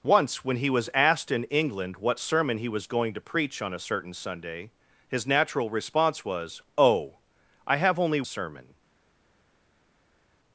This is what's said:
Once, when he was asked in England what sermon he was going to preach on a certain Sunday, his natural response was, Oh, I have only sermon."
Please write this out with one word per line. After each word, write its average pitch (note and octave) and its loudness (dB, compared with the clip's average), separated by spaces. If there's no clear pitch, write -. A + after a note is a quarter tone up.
Once, D#3+ 4
when B2+ 0
he C#3 0
was B2 2
asked D3 4
in A#2+ 0
England G#2 -2
what A2+ 0
sermon D3+ 0
he A2+ -4
was G#2+ -4
going A#2 -2
to G#2 -10
preach D#3 -4
on G2+ -4
a F2+ -6
certain F2+ -4
Sunday, F2 -10
his B2 -4
natural C#3 0
response D3+ 0
was, F2 -6
Oh, G#2 4
I C#3 2
have F3 2
only D#3 2
sermon." D2 -10